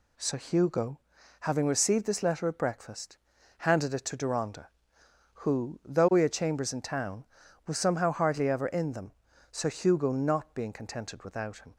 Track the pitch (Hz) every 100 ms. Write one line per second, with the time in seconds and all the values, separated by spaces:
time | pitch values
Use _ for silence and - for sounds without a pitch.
0 | _ _ - 135 - 170 175 123 117 143
1 | _ _ - _ - 151 143 143 - 214
2 | 214 202 175 165 170 160 135 - - 107
3 | - - _ _ _ _ 165 165 143 135
4 | - 131 135 123 107 101 - _ _ _
5 | _ _ _ - 151 135 123 - - 143
6 | 175 180 156 - 165 151 123 127 - 139
7 | 110 101 - _ - _ - 156 190 170
8 | 175 156 160 147 139 131 131 131 160 113
9 | 95 _ _ _ _ - 156 - 185 175
10 | 139 131 147 156 - - 110 - 110 123
11 | 107 - 98 113 107 101 85